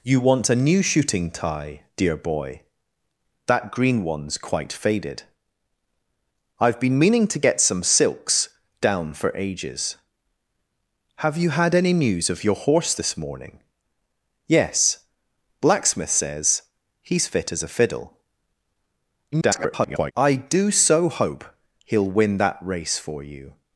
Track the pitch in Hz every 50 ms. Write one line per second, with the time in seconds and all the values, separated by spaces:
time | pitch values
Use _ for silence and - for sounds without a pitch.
0 | _ 123 135 127 123 131 131 127 104 - 120 123 131 147 175 196 185 - - 156
1 | 139 - - 92 87 82 - - - 82 78 76 73 76 76 76 _ _ _ -
2 | 98 87 80 73 - 87 78 76 69 67 64 - _ _ _ _ _ _ _ _
3 | _ _ _ _ _ _ _ _ _ - 123 117 - 101 - 123 127 131 123 113
4 | 92 80 78 73 73 73 - - - - - 82 73 - - - - 104 107 104
5 | 82 76 67 - - _ _ _ _ _ _ _ _ _ _ _ _ _ _ _
6 | _ _ _ _ _ _ _ _ _ _ _ _ 117 120 113 - 131 127 131 135
7 | 156 202 233 240 214 202 - 151 139 127 - - - - 95 90 90 - - -
8 | 143 98 69 - - - - - - - _ _ _ _ _ _ - 107 101 90
9 | 82 78 71 - - 95 - - 98 98 92 - - 67 62 64 - - - _
10 | _ _ _ _ _ _ _ _ _ _ _ _ _ _ _ _ _ _ _ _
11 | _ _ _ - - 156 147 170 175 170 135 165 175 170 170 180 180 180 180 175
12 | 147 117 95 85 85 - 90 - - 104 98 - - - 147 165 160 - - -
13 | 80 - - - 78 71 69 65 64 - - - _ _ _ _ _ _ _ _
14 | _ _ _ _ _ _ _ _ _ - 160 156 98 - - - - - - -
15 | _ _ _ _ _ _ _ _ _ _ _ _ - 151 202 - - - - -
16 | 80 - - - 82 73 73 76 78 - - - _ _ _ _ _ _ _ _
17 | _ - 170 175 - - - - - - 87 78 80 80 - - 120 113 76 60
18 | - - _ _ _ _ _ _ _ _ _ _ _ _ _ _ _ _ _ _
19 | _ _ _ _ _ _ - 156 - 113 - - 110 - - - 117 - - -
20 | 78 73 _ - 135 147 139 127 - - - 185 202 208 190 - - - 156 160
21 | 175 160 - - 113 82 71 69 - - _ _ _ _ _ _ _ - 117 107
22 | 98 95 92 107 107 104 101 98 104 95 - - 85 92 92 87 80 - - -
23 | - - 76 71 73 73 71 69 67 71 71 _ _ _ _